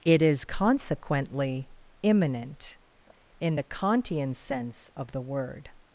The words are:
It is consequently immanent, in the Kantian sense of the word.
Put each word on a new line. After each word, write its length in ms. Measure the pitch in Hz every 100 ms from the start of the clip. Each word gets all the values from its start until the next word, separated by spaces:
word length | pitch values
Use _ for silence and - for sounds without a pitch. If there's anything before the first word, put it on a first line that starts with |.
It 180 | 165 160
is 240 | 160 143
consequently 1200 | - - 202 262 - 151 - 143 139 135 135 131 131 - - _
immanent, 760 | 208 214 160 123 123 147 - - _ _ _ _ _ _
in 160 | 165
the 100 | 151
Kantian 720 | - - 190 233 - 156 135
sense 560 | 127 - 269 240 - - -
of 160 | 127
the 80 | 135
word. 500 | 127 139 127 - - - _